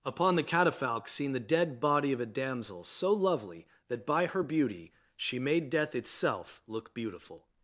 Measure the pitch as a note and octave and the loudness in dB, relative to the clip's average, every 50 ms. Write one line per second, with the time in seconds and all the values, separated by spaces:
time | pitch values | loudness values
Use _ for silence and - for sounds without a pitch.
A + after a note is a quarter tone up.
0 | _ C#3 B2+ - F3 F#3 F3+ E3+ D3+ - E3+ E3+ F3+ E3 - - C#3 B2 A#2 A2+ | _ -8 -2 2 2 4 4 2 2 2 2 4 4 4 2 0 -2 -2 -2 -2
1 | - - - - C#3+ C#3 C3+ B2+ A2+ G2+ D#3+ E3 F3 D#3+ C3 A#2 C#3+ D3 C#3+ D3 | 0 0 0 0 0 -2 -2 -4 0 0 2 2 2 0 -2 -2 2 2 2 2
2 | C#3+ C#3 C3+ A#2+ B2 A2+ G#2 C3+ C3 C3+ C3 A#2+ A2 G2+ F#2+ F2 F2 - - - | 2 0 0 -2 -2 -4 -4 -4 -4 -4 -4 -6 -6 -8 -8 -4 -2 0 2 2
3 | F3+ F#3+ G#3 G#3 F#3+ F#3+ E3+ B2+ G#2+ F#2 E2+ E2 - _ _ _ _ _ B2 A#2 | 4 2 2 4 4 2 2 0 -2 -10 -14 -16 -18 _ _ _ _ _ -8 -6
4 | - - D3 E3 F3+ E3 - F#3+ E3+ C3+ D#3 D#3+ C#3+ A2+ G2+ F2 E2 E2 _ _ | -2 -2 0 0 0 0 0 -2 -2 0 0 0 0 0 -2 -8 -14 -20 _ _
5 | _ _ _ - - - B2+ B2 B2+ C#3 D#3 E3+ D#3 C3 D#3+ D3+ D3+ D3+ - B2 | _ _ _ -6 -6 -4 -4 -2 -2 0 0 0 0 0 -2 -2 -2 -2 -4 -2
6 | A2+ - - - - D3+ A2+ F#2 E2+ - - - _ - A2 A2+ A2 - _ A#2+ | 2 4 6 6 6 4 0 -2 -8 -14 -16 -18 _ -8 -8 -8 -8 -8 _ -8
7 | A2+ G#2+ F2+ E2+ - - E2+ D#2+ _ _ _ _ | -6 -6 -8 -10 -16 -18 -18 -20 _ _ _ _